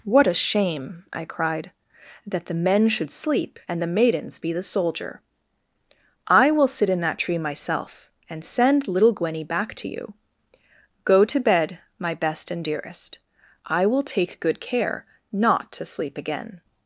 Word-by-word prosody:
'What 265 +7 +6
a - - +3
shame,' 175 -4 -1
I 165 - -6
cried, 160 +2 -4 0.5
'that 180 -4 -5
the 175 - -5
men 190 +6 +3
should 160 -9 -1
sleep, 305 -2 +1
and 170 -1 -4
the - - -2
maidens 225 +8 +1
be 165 0 -4
the 175 +2 -4
soldier! 180 -4 -2 1.1
I 290 +3 +7
will 290 -3 +4
sit 220 -7 +2
in 185 -2 +1
that 160 -2 -1
tree 175 -2 -1
myself, 150 -2 -2 0.2
and 160 -1 -8
send 275 +3 +3
little 200 +5 +5
Gwenny 165 -6 -4
back 170 +7 -3
to - - -5
you. 210 - -10 0.9
Go 190 +1 +6
to 280 +6 +2
bed, 180 - +2 0.2
my 170 -2 -3
best 160 +1 -2
and 170 -1 -5
dearest; 155 -1 -4 0.5
I 170 +5 +1
will 265 +6 +2
take 190 -11 -2
good 160 -1 -1
care 245 -1 -3 0.3
not 220 +3 +1
to - - -8
sleep - - -3
again.' - - -7
180 Hz, 165 wpm, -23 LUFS, 165-220 Hz, 1.1 s, I